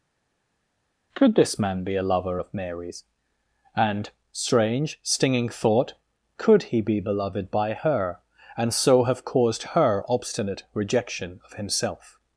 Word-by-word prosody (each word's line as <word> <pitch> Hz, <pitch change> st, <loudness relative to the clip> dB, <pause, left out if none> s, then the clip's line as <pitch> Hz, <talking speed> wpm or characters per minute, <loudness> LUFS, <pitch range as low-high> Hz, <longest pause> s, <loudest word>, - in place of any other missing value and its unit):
Could 265 Hz, -6 st, +5 dB
this -, -, +4 dB
man 95 Hz, -3 st, -2 dB
be 95 Hz, +1 st, -4 dB
a 95 Hz, -, -1 dB
lover 90 Hz, -1 st, -1 dB
of -, -, -8 dB
Mary's? 90 Hz, -3 st, -9 dB, 0.7 s
And 105 Hz, -2 st, 0 dB, 0.2 s
(strange, 125 Hz, +7 st, 0 dB
stinging 125 Hz, -5 st, +2 dB
thought) 115 Hz, -2 st, +1 dB, 0.4 s
could 215 Hz, -3 st, +5 dB
he 115 Hz, -, +1 dB
be 110 Hz, 0 st, -1 dB
beloved 100 Hz, -2 st, -4 dB
by 105 Hz, +1 st, -1 dB
her, 95 Hz, -, -1 dB, 0.4 s
and 115 Hz, 0 st, -1 dB
so 125 Hz, +2 st, +5 dB
have 130 Hz, 0 st, -2 dB
caused 120 Hz, -3 st, +1 dB
her 100 Hz, -1 st, +3 dB
obstinate 110 Hz, -6 st, -3 dB
rejection 105 Hz, -3 st, -3 dB
of -, -, -22 dB
himself? 100 Hz, -3 st, -4 dB
105 Hz, 130 wpm, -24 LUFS, 95-120 Hz, 0.7 s, Could